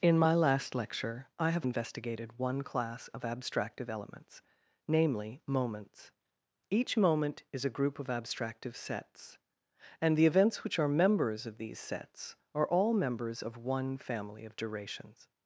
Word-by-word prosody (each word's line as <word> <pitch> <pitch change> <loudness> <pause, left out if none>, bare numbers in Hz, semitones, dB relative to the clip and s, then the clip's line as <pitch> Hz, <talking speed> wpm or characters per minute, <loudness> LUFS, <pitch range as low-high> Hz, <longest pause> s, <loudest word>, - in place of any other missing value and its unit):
In 170 -2 +7
my 160 0 +7
last 140 -5 +4
lecture 120 +1 -4
I 165 -1 +2
have 165 -5 0
investigated 115 -2 -4
one 130 +1 -1
class 120 -3 -4
of - - -12
abstractive 120 0 -3
elements, 110 -2 -9 0.4
namely 135 -7 +2
moments. 120 -7 -3 0.6
Each 235 +7 +2
moment 155 -8 +3
is 135 0 -4
a 135 - +2
group 140 +4 0
of 140 -2 -7
abstractive 115 0 -4
sets, - - -8 0.6
and 160 -1 +4
the 160 +1 +8
events 195 +7 +5
which 220 - -2
are 150 -2 +4
members 145 - +3
of 110 -1 -9
these 110 0 -8
sets - - -8 0.2
are 150 0 +2
all 195 +6 +4
members 120 - 0
of 115 +1 -7
one 130 +2 -2
family 110 -3 -6
of 110 -1 -14
durations. 105 -2 -7
130 Hz, 150 wpm, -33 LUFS, 115-160 Hz, 0.6 s, the